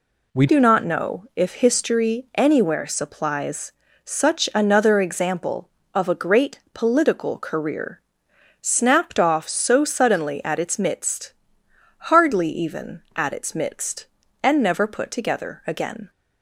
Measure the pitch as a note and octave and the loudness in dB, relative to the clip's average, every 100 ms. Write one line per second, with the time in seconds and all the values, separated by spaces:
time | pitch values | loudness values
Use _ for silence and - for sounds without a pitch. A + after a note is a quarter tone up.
0 | _ _ _ B2+ C#3 D4+ A#3+ A3 E3+ D#3+ | _ _ _ 0 4 6 6 4 0 -4
1 | - F3+ G3+ - F3+ - B3 - - A#3 | -4 -8 -10 -2 -2 2 2 2 -2 0
2 | A3+ A3+ - - C#4 D4 E3 D3+ D3 - | 0 -4 -6 0 4 4 2 -2 -6 -8
3 | D#3 - D3+ D3 C#3+ D3 - _ _ _ | -8 -4 -4 -2 -6 -8 -12 _ _ _
4 | - - C#4+ E4 - G#3+ G#3 G#3 G#3+ G#3 | -10 0 0 0 -2 0 4 4 4 2
5 | F#3 - F3+ F3+ - A#2 _ _ _ G3+ | 0 -2 -2 -2 -4 -6 _ _ _ -4
6 | F3+ E3+ F3 G#3+ C#4 - _ - A#3 B3+ | -2 -2 2 2 2 -6 _ -2 0 4
7 | D4+ - D3+ - - D#3+ D3+ - - - | 2 0 -4 -8 -6 -4 -4 -6 -8 -12
8 | _ _ _ _ _ _ - - A#3+ D4+ | _ _ _ _ _ _ -4 0 4 2
9 | F4 - E3+ D#3+ - - - B3+ D4 - | 2 0 2 2 -2 -6 2 2 2 2
10 | B3 F#3+ D3 C#3+ D3+ D3+ - - F#3 - | 2 2 -2 -6 -4 -4 -4 -2 -2 -4
11 | - - - _ _ _ _ _ _ _ | -8 -8 -12 _ _ _ _ _ _ _
12 | - E4 E4 G3+ E3 - E3 - - E3+ | 4 4 4 0 -2 -2 -6 -6 -12 -16
13 | _ - D3 - - D#3+ C#3+ - - - | _ -6 -4 -6 -8 -6 -6 -6 -10 -10
14 | - _ _ _ B3+ D4+ G#3 E3+ G#3+ - | -16 _ _ _ 0 2 0 0 -4 -4
15 | - - G#3+ C#3 E2+ - - D#3+ D#3+ - | -8 -6 -6 -6 -8 -10 -10 -8 -8 -10
16 | G3 _ _ _ | -16 _ _ _